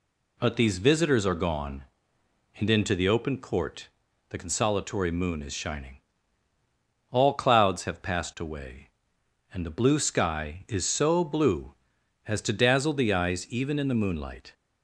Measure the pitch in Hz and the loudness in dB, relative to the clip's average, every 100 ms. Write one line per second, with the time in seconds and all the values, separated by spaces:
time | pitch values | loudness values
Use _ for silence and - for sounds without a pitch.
0 | _ _ _ _ 120 120 113 90 117 156 | _ _ _ _ -2 2 2 4 2 4
1 | 160 127 98 87 90 76 71 67 - _ | 2 2 2 0 -2 -2 -6 -10 -16 _
2 | _ _ _ _ _ - 107 107 98 90 | _ _ _ _ _ -4 2 2 2 2
3 | 92 117 139 131 - 101 69 - - _ | 2 2 0 -6 -4 -4 -4 -8 -20 _
4 | _ _ _ 101 90 - 110 101 - 104 | _ _ _ -12 -8 -2 0 0 -2 -2
5 | 90 85 90 80 71 - - 76 65 67 | -2 0 -2 -4 -8 -8 -8 -8 -12 -20
6 | _ _ _ _ _ _ _ _ _ _ | _ _ _ _ _ _ _ _ _ _
7 | _ 123 143 139 135 117 98 90 - 85 | _ 2 2 2 4 6 6 2 -8 -8
8 | - 87 82 - 82 76 65 65 - _ | -4 -4 -4 -10 -10 -10 -12 -16 -20 _
9 | _ _ _ _ _ 92 82 80 120 147 | _ _ _ _ _ -8 -8 2 2 4
10 | - - 90 78 76 87 - 95 - - | 0 0 0 -2 -6 -10 -6 -4 -2 0
11 | 147 175 160 156 143 80 65 _ _ _ | 2 2 0 2 2 2 -6 _ _ _
12 | _ _ - 107 - 101 123 135 147 139 | _ _ -6 -4 -2 2 4 4 2 0
13 | 113 92 87 90 - 117 135 147 139 120 | 2 2 0 -2 -6 -6 -4 -2 0 0
14 | 98 80 65 65 - _ _ _ | 0 -2 -6 -12 -18 _ _ _